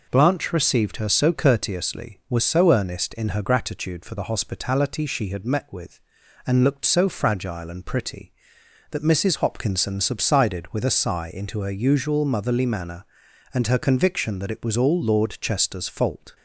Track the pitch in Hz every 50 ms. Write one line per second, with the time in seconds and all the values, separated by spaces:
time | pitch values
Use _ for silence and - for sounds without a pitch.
0 | _ _ - 127 143 175 190 175 - - - 160 - - - 120 107 101 - -
1 | 107 104 - - 147 160 170 - - 143 120 104 - - 95 90 - - - -
2 | - 113 101 _ _ _ 123 117 - - - 165 190 180 135 107 98 90 90 90
3 | - - - 113 110 104 - 107 98 - 127 120 - - 90 - - 95 87 82
4 | - - - 90 92 - 113 - - - 113 - - - 131 139 143 139 - -
5 | 151 139 - - 110 92 98 98 98 117 139 143 - _ - 92 82 - - _
6 | _ _ _ _ _ _ _ - - - 127 127 127 139 135 _ - - - 175
7 | 190 196 - - - 113 104 95 95 92 87 85 82 82 87 92 - - - 123
8 | - - - - - - _ _ _ _ _ _ _ _ _ _ _ _ - -
9 | 147 160 160 - - 196 165 - - - - - - 107 95 - - 104 98 101
10 | - - 120 - - - 151 139 127 104 92 87 85 - - 110 110 131 - -
11 | - 120 92 85 85 82 - 95 104 101 - 107 98 98 98 98 113 135 147 139
12 | - 151 151 147 151 143 127 107 101 123 120 120 131 123 110 95 87 87 87 85
13 | - _ _ _ _ _ _ _ _ _ - 131 117 107 123 123 - 143 131 127
14 | 180 185 - - - 117 101 92 98 95 110 - - 117 101 117 127 139 170 180
15 | 139 110 110 107 107 107 - - - - 107 92 - - - 92 - - - -
16 | 127 98 76 - _ - - _